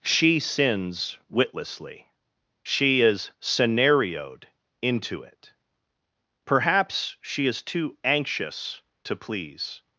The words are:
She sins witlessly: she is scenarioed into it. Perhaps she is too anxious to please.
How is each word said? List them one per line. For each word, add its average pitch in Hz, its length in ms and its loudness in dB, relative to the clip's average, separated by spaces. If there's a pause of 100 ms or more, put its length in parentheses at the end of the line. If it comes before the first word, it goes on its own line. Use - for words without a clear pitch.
She 160 380 2
sins 98 760 -2 (120)
witlessly: 78 760 -4 (560)
she 135 400 2
is 107 280 4 (100)
scenarioed 113 1040 2 (380)
into 117 400 -4
it. - 300 -20 (920)
Perhaps 170 760 0
she - 260 -2
is 120 160 -2
too - 400 -4
anxious - 800 -4 (220)
to - 100 -4
please. 87 680 -10 (160)